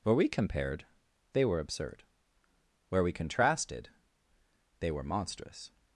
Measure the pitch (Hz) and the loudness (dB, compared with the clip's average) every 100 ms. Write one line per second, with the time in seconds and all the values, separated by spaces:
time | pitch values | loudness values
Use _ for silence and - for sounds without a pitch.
0 | 107 123 302 - 101 - 67 71 - _ | 4 4 4 2 0 0 -2 -6 -10 _
1 | _ _ _ 131 127 85 71 - 73 - | _ _ _ 0 2 2 -2 -6 -8 -10
2 | _ _ _ _ _ _ _ _ _ 95 | _ _ _ _ _ _ _ _ _ 2
3 | 90 - 78 - 123 160 - 62 - _ | 2 0 -4 2 2 2 -4 -10 -12 _
4 | _ _ _ _ _ _ _ _ 85 73 | _ _ _ _ _ _ _ _ -2 -2
5 | 69 95 95 - - - - _ _ | -2 -4 -4 -8 -14 -16 -18 _ _